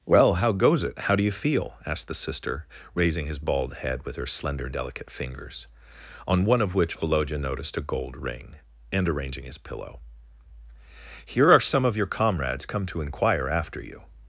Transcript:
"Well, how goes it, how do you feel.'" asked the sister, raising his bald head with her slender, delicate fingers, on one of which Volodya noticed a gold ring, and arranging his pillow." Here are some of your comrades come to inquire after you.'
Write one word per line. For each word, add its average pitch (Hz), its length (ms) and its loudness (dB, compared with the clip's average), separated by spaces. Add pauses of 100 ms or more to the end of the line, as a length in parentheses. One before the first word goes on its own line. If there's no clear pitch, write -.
"Well, 98 280 8
how 110 160 4
goes 113 320 4
it, 67 140 -4
how - 180 2
do 101 60 2
you 101 100 2
feel.'" - 540 -2
asked 78 220 -6
the - 80 -6
sister, 71 500 -4 (300)
raising 82 320 0
his 76 100 -4
bald 69 380 -2
head 65 280 -4
with 64 120 -8
her 60 100 -6
slender, 67 420 -2
delicate 65 440 -8
fingers, - 560 -10 (580)
on 92 200 4
one 120 160 6
of 95 120 0
which 87 220 2
Volodya 78 420 0
noticed 69 380 -4
a 71 120 -4
gold 65 280 -4
ring, 60 400 -10 (380)
and 92 160 2
arranging 67 340 -4
his 65 140 -12
pillow." - 420 -12 (1300)
Here 143 260 6
are 147 80 10
some 131 240 4
of 117 140 2
your 101 100 0
comrades 76 580 0
come 101 200 -4
to 87 160 -4
inquire 73 480 0
after 82 320 -2
you.' - 220 -16 (240)